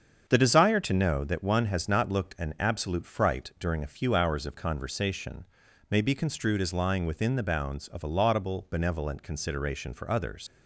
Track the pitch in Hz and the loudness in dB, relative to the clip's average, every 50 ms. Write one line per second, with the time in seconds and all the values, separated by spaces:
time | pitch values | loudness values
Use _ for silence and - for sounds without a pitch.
0 | _ _ _ _ _ _ - 120 131 123 - 156 175 214 226 202 - - 95 92 | _ _ _ _ _ _ 4 6 6 8 8 8 8 8 6 2 2 2 2 4
1 | 98 87 76 69 71 76 87 - - 95 107 117 120 101 98 85 - - 101 110 | 4 4 4 2 0 -2 -2 -2 0 2 2 2 2 0 -2 -2 0 2 2 2
2 | 117 - 98 98 90 - - - 85 76 78 - 95 110 117 - - 95 87 85 | 2 2 0 -2 -2 -2 -6 -6 -6 -6 -2 0 0 0 0 -2 -4 -2 -2 -4
3 | - - - - 113 90 65 65 - - _ _ - 85 82 78 73 73 - - | -4 -6 -2 2 2 2 2 0 -6 -12 _ _ -4 -2 -2 -2 -4 -8 -6 -4
4 | 131 123 110 87 87 82 78 73 71 73 - - - 85 80 71 65 73 - - | -2 2 2 2 2 2 0 -2 -4 -8 -10 -6 -4 -4 -2 -2 -4 -8 -4 -2
5 | 101 98 95 - - - 64 65 87 _ _ _ _ _ _ _ _ _ 110 107 | -2 -2 -2 -4 -8 -10 -12 -12 -16 _ _ _ _ _ _ _ _ _ 0 2
6 | 107 131 139 - 170 151 - - - 110 107 98 95 87 92 90 90 92 95 92 | 2 2 -2 0 -2 -4 -4 -2 -2 0 0 0 0 -2 -2 -2 0 0 0 0
7 | 87 82 78 - 110 117 131 131 104 92 82 76 71 69 69 71 - - - - | 0 -2 -2 -2 -2 -2 -2 -2 -2 -2 -2 -2 -2 -4 -6 -8 -10 -12 -12 -8
8 | - 73 78 92 107 117 110 107 95 95 95 92 - _ - 82 85 87 87 82 | -6 -2 0 2 2 2 2 0 -2 -4 -6 -6 -6 _ -2 0 0 0 0 0
9 | 73 76 69 - - - 80 71 - - 73 69 71 71 67 - - 67 58 - | -2 -4 -4 -6 -8 -10 -8 -6 -6 -6 -4 -4 -4 -4 -4 -6 -8 -10 -10 -10
10 | - - 113 120 - 55 50 - - - _ _ _ | -6 -4 -4 -4 -4 -6 -10 -12 -18 -20 _ _ _